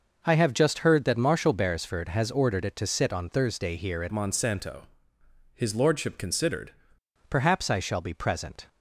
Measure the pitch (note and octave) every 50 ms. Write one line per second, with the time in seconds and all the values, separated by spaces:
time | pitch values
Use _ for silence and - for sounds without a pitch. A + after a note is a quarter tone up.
0 | _ _ _ _ _ E3 D#3+ D#3 E3+ D3 A2+ - D#3 D3 - - - E3 D#3+ D3+
1 | B2+ C3+ A#2+ A2+ B2 C#3 E3 D#3+ - E3 A#2 F2+ G2+ F#2 E2+ E2 - - G2 E2+
2 | E2+ D#2+ E2 A2 A2+ G#2+ - C#3 C3+ B2 G2 F#2+ F2 G2+ - - G#2+ - - -
3 | C#3+ A#2+ G2 F2+ F2 E2+ - C3+ C3 A#2 - - G2+ F2 E2+ D#2+ F2 G2 F2 E2+
4 | E2+ F2+ G#2 G#2+ G2+ G2 F#2+ - - A#2+ G#2 F#2+ - D2+ C2 C2+ - - _ _
5 | _ _ _ _ _ - - - - _ _ _ B2 G#2+ G2+ A2 C3+ D#3+ D#3+ C#3+
6 | - A2 - - - F2+ - - D#3+ E3 F#2 C2 G#1+ - _ _ _ _ - _
7 | _ _ _ _ _ _ - C#3 B2 E3 F#3 - - - A#2 G2 F#2 - G#2+ F2+
8 | E2+ F2 E2 _ - A#2 F2+ - - D2+ - - - _ _ _